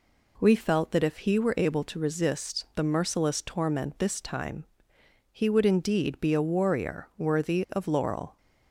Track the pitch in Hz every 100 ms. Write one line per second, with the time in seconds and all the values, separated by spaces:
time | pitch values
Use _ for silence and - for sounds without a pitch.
0 | _ _ _ - 208 226 - 160 160 170
1 | 156 - - 208 233 - 175 151 143 165
2 | 151 160 165 143 - - - - 156 156
3 | 175 175 151 - - - 160 147 143 -
4 | 196 - - 131 76 - - _ _ _
5 | _ _ _ - 214 214 208 185 185 208
6 | 139 135 156 151 156 175 190 147 82 -
7 | - - 156 156 156 175 185 196 180 151
8 | 123 - - _ _ _ _